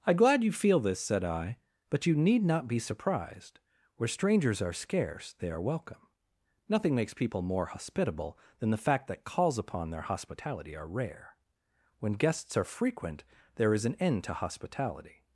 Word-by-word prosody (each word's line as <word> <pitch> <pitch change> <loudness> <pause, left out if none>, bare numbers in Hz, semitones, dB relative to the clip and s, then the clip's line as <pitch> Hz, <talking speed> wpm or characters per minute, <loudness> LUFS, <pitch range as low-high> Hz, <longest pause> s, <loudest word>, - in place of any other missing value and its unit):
"I 175 - +6
glad 245 +7 +7
you 215 - +4
feel 200 -2 +5
this," 95 -8 0
said 100 -3 0
I, 85 +6 -3 0.3
"but 145 +3 +1
you 165 - +6
need 205 +10 +6
not 165 -6 +2
be 120 0 0
surprised; 115 - -4 0.4
where 115 - 0
strangers 125 - +3
are 85 - -2
scarce, - - -3
they 90 - -6
are 80 +1 -5
welcome; 150 - -5 0.6
nothing 205 - +3
makes 110 -3 0
people 105 -7 -2
more 90 -1 -1
hospitable - - -3 0.2
than 110 - +1
the 110 0 0
fact 135 +2 +3
that - - -8
calls 170 -9 +2
upon 85 -5 -5
their 80 -1 -7
hospitality 75 0 -6
are 75 0 -10
rare; 120 +7 -7 0.6
when 105 -1 -1
guests 160 +9 +1
are - - +5
frequent 155 - -4 0.3
there 110 -2 +5
is 105 +2 0
an 120 - +1
end 160 - +2
to - - -5
hospitality. - - -6
115 Hz, 175 wpm, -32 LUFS, -, 0.6 s, glad